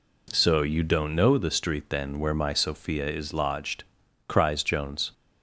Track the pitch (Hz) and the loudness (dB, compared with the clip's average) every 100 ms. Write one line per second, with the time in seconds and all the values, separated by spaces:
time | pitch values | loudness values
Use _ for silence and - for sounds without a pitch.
0 | _ _ - - 87 80 73 78 80 80 | _ _ -6 2 4 4 4 0 0 -2
1 | 76 80 110 135 82 - 87 76 - 73 | -2 4 4 4 0 -2 -2 -4 -4 -6
2 | 69 71 76 78 73 71 - 76 - 73 | -4 -2 -2 0 0 0 -2 -4 -4 -4
3 | 71 78 76 80 71 71 71 - - _ | -2 -4 -4 -2 -2 -2 -8 -10 -14 _
4 | _ _ - 104 78 76 - 78 69 73 | _ _ 0 2 4 2 -2 -2 -4 -6
5 | - _ _ _ | -8 _ _ _